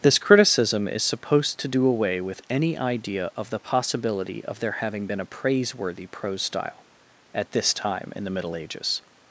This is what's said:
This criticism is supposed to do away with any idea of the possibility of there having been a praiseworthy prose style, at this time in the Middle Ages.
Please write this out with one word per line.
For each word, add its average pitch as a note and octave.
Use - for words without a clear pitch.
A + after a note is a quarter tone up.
This -
criticism A#2+
is -
supposed -
to -
do C3
away G#2
with F#2
any D#3
idea G#2+
of G#2+
the A2+
possibility A2
of G#2
there A2
having G#2
been G2
a F#2
praiseworthy A#2+
prose G2
style, -
at -
this -
time -
in G#2
the F#2+
Middle F2
Ages. -